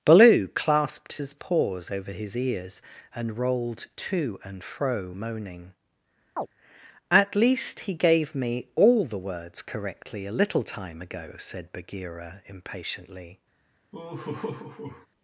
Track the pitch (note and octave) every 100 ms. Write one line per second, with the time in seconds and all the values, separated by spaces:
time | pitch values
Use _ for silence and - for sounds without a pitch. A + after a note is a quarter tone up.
0 | - F3 A#3 D3+ F#2+ - - D3+ D3 -
1 | - - C#3 - - E3+ A#2+ F#2 E2+ G2
2 | F#2+ F#2+ G#2 A#2 C3 G2+ F#2 - - -
3 | - A#2 A2+ A2 B2+ B2+ A#2+ A2+ - -
4 | - F#3 C#3 G2 G2 F#2+ - - C3+ A#2
5 | F#2 F2+ A2+ A2+ G2 F2 F2+ _ _ _
6 | _ _ _ - - _ _ - - -
7 | _ F#3 G3 G3+ A#3+ B3+ - - - D#3+
8 | E3+ E3 D3+ C#3 B2 A#2+ - - G#3+ B3
9 | C#3 G#2 F#2+ F2 E2+ - - A2 G2+ -
10 | - G#2 G2 A#2 G3+ D3 A2 - F#2 E2
11 | F2 F2 D#2+ - - F#2+ E2 F#2+ F2 G2
12 | F2+ E2+ E2+ F#2+ - F#2+ - F#2+ E2+ -
13 | F2+ F#2 E2+ F#2 _ _ _ _ _ -
14 | E3 D3+ D3+ - - - - - B2 -
15 | _ _